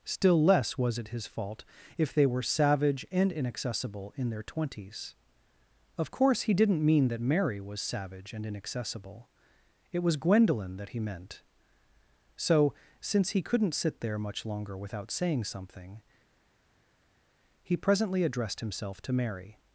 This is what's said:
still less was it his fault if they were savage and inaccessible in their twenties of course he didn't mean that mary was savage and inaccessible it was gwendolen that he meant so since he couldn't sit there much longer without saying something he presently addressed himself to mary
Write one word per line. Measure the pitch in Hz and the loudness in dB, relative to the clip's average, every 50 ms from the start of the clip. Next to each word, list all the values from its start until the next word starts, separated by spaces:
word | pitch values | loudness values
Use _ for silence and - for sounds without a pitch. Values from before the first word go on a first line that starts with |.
| _ | _
still | - - - - 185 175 160 151 | -10 -4 2 4 6 6 6 6
less | 175 196 143 113 - - | 6 6 4 2 -2 -2
was | - 123 123 113 | 0 0 0 0
it | 120 110 104 | -2 -6 -6
his | 120 117 - | -8 -8 -8
fault | - - - 101 98 110 - - _ - - - - - | -8 -8 -6 -6 -6 -8 -12 -14 _ -20 -20 -20 -12 -2
if | - 160 - - | -2 -2 2 4
they | 151 143 | 4 4
were | 131 123 127 | 4 2 0
savage | 127 - - - 147 143 147 139 147 147 139 131 - _ | -2 -2 2 4 4 4 4 4 4 0 0 -2 -6 _
and | 185 180 196 196 | 0 2 2 2
inaccessible | - 156 131 123 117 - - 127 113 - - 110 101 101 98 104 _ | 2 -2 -2 -2 -4 -4 -4 -4 -4 -2 -6 -6 -6 -8 -10 -8 _
in | - 127 120 | -4 -4 -2
their | 110 107 107 | -2 -4 -8
twenties | - - 160 160 143 - 107 95 98 - - - - - _ _ _ _ _ _ _ _ _ _ _ _ _ _ _ _ | -6 -4 -4 -4 -4 -6 -10 -12 -12 -12 -14 -14 -14 -16 _ _ _ _ _ _ _ _ _ _ _ _ _ _ _ _
of | - 160 - | -6 -6 -6
course | - - 262 269 240 - - | 0 2 4 4 4 2 2
he | - 202 | 0 4
didn't | 170 220 202 190 156 156 | 4 4 4 4 2 4
mean | 151 156 151 135 120 | 4 4 4 4 2
that | 117 113 | 0 -2
mary | 117 123 147 185 196 131 104 101 | 0 0 2 2 0 0 -2 -4
was | 98 101 104 101 | -6 -8 -8 -8
savage | - - - 104 98 92 95 95 95 - | -6 -6 -6 -6 -6 -8 -10 -12 -12 -10
and | - 107 107 | -8 -6 -6
inaccessible | 110 104 101 - - - 127 117 - - 110 98 95 98 107 117 _ _ _ _ _ _ _ _ _ _ _ _ _ | -6 -6 -8 -8 -8 -6 -6 -6 -6 -8 -10 -10 -12 -16 -16 -18 _ _ _ _ _ _ _ _ _ _ _ _ _
it | - 175 | -4 0
was | 175 175 156 | 2 2 0
gwendolen | 139 143 170 196 226 233 190 139 110 98 92 92 | 2 4 6 8 8 8 6 4 0 -2 -6 -6
that | 95 101 - | -8 -8 -6
he | - 117 | -4 -4
meant | 107 107 98 85 92 - - - _ _ _ _ _ _ _ _ _ _ _ _ _ _ _ _ _ _ _ | -2 -2 -4 -6 -10 -14 -16 -18 _ _ _ _ _ _ _ _ _ _ _ _ _ _ _ _ _ _ _
so | - - - 165 151 147 143 - - - _ _ _ | -8 2 4 6 6 6 4 2 -4 -20 _ _ _
since | - - - 202 185 - | -8 0 2 2 2 2
he | - 196 | 0 -2
couldn't | - - - 220 220 175 - | 0 0 0 2 2 0 0
sit | - - 160 - _ | 0 -2 -2 -2 _
there | - 110 107 107 | -4 -4 -2 -2
much | 107 104 101 - - | -4 -4 -6 -6 -6
longer | 110 104 104 104 101 98 | -4 -4 -4 -4 -6 -6
without | 95 101 98 - 104 98 - | -8 -8 -6 -6 -8 -8 -8
saying | - - 180 180 156 127 104 | -4 -2 -2 0 0 0 -2
something | - - 98 92 92 - 98 90 92 101 110 _ _ _ _ _ _ _ _ _ _ _ _ _ _ _ _ _ _ _ _ _ _ _ _ _ _ _ _ _ _ _ _ | -4 -6 -10 -12 -12 -14 -16 -14 -14 -16 -16 _ _ _ _ _ _ _ _ _ _ _ _ _ _ _ _ _ _ _ _ _ _ _ _ _ _ _ _ _ _ _ _
he | _ - 175 | _ -2 -2
presently | - - 196 202 190 220 190 185 185 180 | 0 4 2 2 2 2 0 0 0 0
addressed | 147 123 127 113 95 - - | 0 0 -2 -4 -4 -4 -6
himself | 117 107 98 - 107 98 98 - | -6 -6 -4 -4 -6 -8 -8 -8
to | - - | -4 -2
mary | 127 127 123 113 101 92 90 98 - _ _ _ | 0 0 0 -2 -4 -8 -10 -14 -18 _ _ _